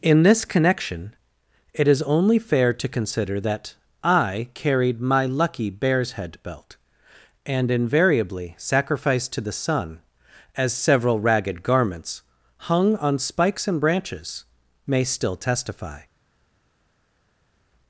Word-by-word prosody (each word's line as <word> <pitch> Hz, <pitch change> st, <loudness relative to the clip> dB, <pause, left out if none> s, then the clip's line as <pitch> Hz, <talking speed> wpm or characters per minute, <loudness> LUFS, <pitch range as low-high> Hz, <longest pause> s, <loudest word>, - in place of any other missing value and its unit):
In 155 Hz, 0 st, +6 dB
this 220 Hz, +4 st, +6 dB
connection 115 Hz, -, 0 dB, 0.6 s
it 150 Hz, -, +1 dB
is 145 Hz, 0 st, +5 dB
only 170 Hz, +10 st, +3 dB
fair 135 Hz, -, +2 dB
to 125 Hz, +3 st, -5 dB
consider 105 Hz, -5 st, -3 dB
that 105 Hz, 0 st, -5 dB, 0.3 s
I 110 Hz, +5 st, +1 dB
carried 125 Hz, -5 st, 0 dB
my 135 Hz, +1 st, +2 dB
lucky 130 Hz, -5 st, -2 dB
bear's 125 Hz, +4 st, -1 dB
head 85 Hz, -2 st, -10 dB
belt, -, -, -14 dB, 0.7 s
and 130 Hz, -3 st, -1 dB
invariably 115 Hz, -, +1 dB
sacrificed 135 Hz, -2 st, 0 dB
to -, -, -4 dB
the 105 Hz, -1 st, -6 dB
Sun, 80 Hz, -2 st, -4 dB, 0.6 s
as 130 Hz, -3 st, 0 dB
several 125 Hz, -3 st, +2 dB
ragged 105 Hz, -5 st, 0 dB
garments, 110 Hz, -10 st, -1 dB, 0.3 s
hung 185 Hz, -, +1 dB
on 145 Hz, -7 st, -1 dB
spikes 175 Hz, +9 st, -1 dB
and 170 Hz, -6 st, 0 dB
branches, 155 Hz, -, -2 dB, 0.4 s
may 130 Hz, -2 st, +1 dB
still 130 Hz, -7 st, -2 dB
testify. 125 Hz, +2 st, -5 dB
130 Hz, 115 wpm, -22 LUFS, 110-150 Hz, 0.7 s, In